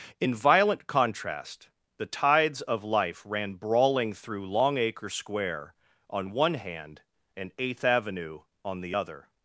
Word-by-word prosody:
In 125 - +1
violent 190 - +5
contrast, 120 -5 -2 0.3
the - - -5
tides 150 0 +3
of 115 -2 -3
life 105 -5 0
ran 105 -1 -4
brawling 115 +3 +2
through 100 -3 -9
Longacre 115 -1 +1
Square 95 -7 -5 0.3
on 100 -1 -5
one 155 +9 +2
hand 80 - -11 0.3
and 95 -1 -9
Eighth 125 -1 -4
Avenue 95 - 0 0.2
on 95 -2 -6
the 90 - -5
other. - - -5
105 Hz, 135 wpm, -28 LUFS, 95-125 Hz, 0.3 s, violent